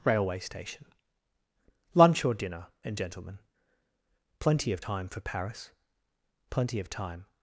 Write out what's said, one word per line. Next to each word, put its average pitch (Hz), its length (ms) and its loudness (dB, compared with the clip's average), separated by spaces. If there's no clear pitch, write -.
Railway 98 360 2
station." - 480 -12
Lunch 170 320 8
or 123 80 2
dinner, 87 340 -6
and 107 120 -6
gentlemen. 95 440 -8
Plenty 151 320 2
of 90 120 -4
time 95 280 -6
for - 120 -10
Paris. - 500 -8
Plenty 120 300 -2
of 90 100 -8
time 90 360 -8